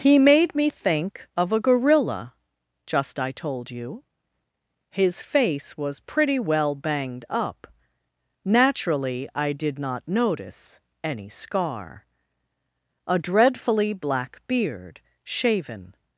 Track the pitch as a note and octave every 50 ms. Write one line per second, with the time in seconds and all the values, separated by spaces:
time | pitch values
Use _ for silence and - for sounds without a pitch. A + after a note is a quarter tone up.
0 | - C#4 C#4+ C#4+ C4+ C#4+ C#4+ D#4 E4+ E4 - C#4+ D4 D4+ - _ - F#3+ D#3+ D3+
1 | D#3+ G3 _ - - _ _ - F3+ F3 A3 A3 G#3 C4 B3 B3 A#3+ C#4+ D#4 D4+
2 | A#3 C#3+ A2 F#2 A2 B2 _ _ _ _ _ _ _ _ _ _ _ - - C#3+
3 | C3+ - - - C3 C3 C3+ - - D3+ C3+ B2 A#2+ - B2 A#2+ A#2+ B2 E3+ B3+
4 | _ _ _ _ _ _ _ _ _ _ _ _ _ _ _ _ _ _ - G3
5 | G3 F3+ F3 - - - - C#4+ B3+ F#3 D3 C#3+ - - - - C#3+ C#3+ C#3+ -
6 | _ - - D#4 D4+ C#4 C#4 C4 A3 D#3 D3+ D#3 D3+ D3 C#3+ C#3+ - D#3 D3+ C#3+
7 | C3+ C3 B2 B2 B2+ _ - A#3 G#3 A#2 - _ - - _ _ _ _ _ _
8 | _ _ _ _ _ _ _ _ _ F#3+ G#3 A#3+ B3+ C4+ C4+ - - F3+ D#3 C#3
9 | C3+ C3 B2+ B2 C3+ - _ - D3 D3 C#3+ C#3 D3+ D3+ C#3 C#3+ C#3+ C3+ B2+ B2
10 | _ D3+ F3+ A3+ B3 A3 E3 A#2+ F#2+ G2 - - - - - _ _ _ _ _
11 | - D#3 C#3 A2 G2 G#2 - - - - - G3 F3+ D#3 B2+ G#2+ F#2 D#2 C2+ -
12 | _ _ _ _ _ _ _ _ _ _ _ _ _ _ _ _ _ _ _ _
13 | _ - F3+ F3+ D#3 F3+ F3+ G#3 A#3 C4+ B3+ - - - G#3+ G#3+ G#3 G#3+ G#3+ F#3
14 | - C#3+ C3+ B2+ B2+ - - - _ - B3+ B3 A3 D#3 A#2 F2+ F2+ F2 - -
15 | _ _ _ _ _ - - - - A#3+ A3 G3 D3 - A2+ G2 F#2 F#2+ - _
16 | _ _ _